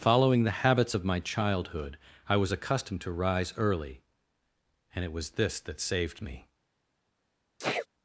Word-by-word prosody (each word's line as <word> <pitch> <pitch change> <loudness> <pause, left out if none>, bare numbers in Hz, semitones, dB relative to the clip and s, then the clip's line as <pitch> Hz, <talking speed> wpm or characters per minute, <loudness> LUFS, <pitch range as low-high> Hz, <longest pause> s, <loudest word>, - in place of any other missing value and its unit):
Following 125 0 +6
the 105 -4 -1
habits 125 -3 +5
of 110 -5 -1
my 95 -1 0
childhood 85 -7 -3 0.3
I 100 - +5
was 100 -1 +2
accustomed 100 -2 -2
to 95 - -6
rise 90 +1 -1
early, 80 - -1 0.9
and 90 - -3
it 90 - -6
was 80 0 -6
this - - 0
that - - -9
saved 90 -4 -1
me. - - -12
95 Hz, 140 wpm, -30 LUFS, 85-110 Hz, 0.9 s, Following